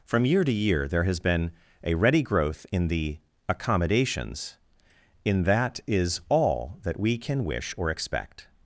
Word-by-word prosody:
From 115 +1 +2
year 185 +9 +5
to 135 - +2
year 100 - +1
there 85 +4 +1
has 90 -1 0
been 85 -2 +1 0.3
a 85 - 0
ready 160 - +5
growth 80 - -1
in 90 -3 +1
the 80 -2 -3 0.3
accommodations, 105 +9 0 0.7
in 100 -3 +2
that 110 +7 +2
is 90 -5 +1
all - - +2
that - - -4
we 110 +4 +1
can 130 +2 -3
wish - - -4
or - - -1
expect. - - -5
95 Hz, 160 wpm, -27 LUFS, 85-115 Hz, 0.7 s, year